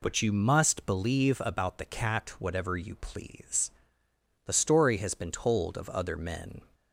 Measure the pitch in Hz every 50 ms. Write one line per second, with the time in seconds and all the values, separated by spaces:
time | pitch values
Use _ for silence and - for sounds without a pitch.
0 | - 110 - - 117 107 101 101 101 117 143 156 156 - - - - - 98 95
1 | 95 117 131 135 135 135 131 - - 117 98 - 92 92 - - - - - -
2 | 120 110 110 110 - - - - - 90 87 92 90 92 90 90 87 - - -
3 | - - - - - - - - - - - - - - - - _ _ _ _
4 | _ _ _ _ _ _ _ _ _ - - - - - 156 160 156 131 113 92
5 | 95 98 - _ - 82 - - - 120 117 101 85 87 87 87 85 - - 95
6 | 90 87 80 80 82 85 85 85 87 98 98 - - _ _ _ _ _